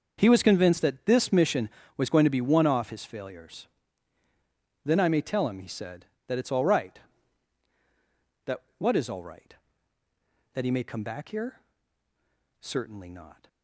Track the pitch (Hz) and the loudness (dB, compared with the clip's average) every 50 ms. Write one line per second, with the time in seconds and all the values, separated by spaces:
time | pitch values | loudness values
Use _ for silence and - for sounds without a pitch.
0 | _ _ _ - - 226 240 214 - 220 202 175 185 175 170 - - 143 131 - | _ _ _ 2 6 6 6 6 6 4 6 6 6 4 4 2 0 -2 -2 -2
1 | _ - 233 247 - - - 180 165 - - 135 110 104 - - - _ _ - | _ 2 2 2 4 2 2 2 2 2 0 -4 -6 -6 -10 -18 -20 _ _ -6
2 | 135 - - 156 151 147 135 127 123 131 156 160 160 151 135 123 113 - 113 104 | -2 2 4 4 4 4 2 0 0 2 2 4 4 2 0 0 -4 -6 -12 -14
3 | - - - 107 98 95 95 85 82 82 - - - _ _ _ _ _ _ _ | -14 -14 -12 -12 -12 -12 -14 -18 -20 -20 -20 -20 -20 _ _ _ _ _ _ _
4 | _ _ _ _ _ _ _ _ _ _ _ _ _ _ _ _ _ 139 160 190 | _ _ _ _ _ _ _ _ _ _ _ _ _ _ _ _ _ 0 0 2
5 | 185 165 160 151 - - - 214 170 117 98 95 95 90 - - 104 90 90 87 | 2 2 0 0 -2 -2 -2 -2 -2 -2 -4 -8 -14 -14 -14 -12 -12 -14 -14 -16
6 | - _ _ _ _ - 127 127 127 - 135 127 135 175 208 156 98 92 _ - | -20 _ _ _ _ -8 -6 -6 -4 -4 -2 0 2 2 2 0 0 -6 _ -20
7 | _ _ _ _ _ _ _ _ _ _ _ _ _ _ _ _ _ _ _ _ | _ _ _ _ _ _ _ _ _ _ _ _ _ _ _ _ _ _ _ _
8 | _ _ _ _ _ _ _ _ _ - 127 - _ _ _ _ 175 226 233 175 | _ _ _ _ _ _ _ _ _ -8 -8 -8 _ _ _ _ -2 0 0 0
9 | 120 123 104 90 87 85 78 - _ _ - _ _ _ _ _ _ _ _ _ | -2 -2 -8 -10 -10 -14 -18 -20 _ _ -20 _ _ _ _ _ _ _ _ _
10 | _ _ _ _ _ _ _ _ _ _ _ 131 123 127 127 127 120 - - 110 | _ _ _ _ _ _ _ _ _ _ _ -4 -2 -2 -2 -4 -4 -6 -8 -8
11 | 104 110 110 135 151 - - 214 226 254 - _ _ _ _ _ _ _ _ _ | -8 -8 -10 -12 -12 -10 -10 -8 -8 -10 -12 _ _ _ _ _ _ _ _ _
12 | _ _ _ _ _ _ _ _ _ _ _ _ - - - 135 113 107 107 101 | _ _ _ _ _ _ _ _ _ _ _ _ -16 -8 -6 -6 -6 -6 -14 -16
13 | 92 87 90 90 82 76 - _ _ _ _ _ | -16 -16 -18 -18 -20 -20 -20 _ _ _ _ _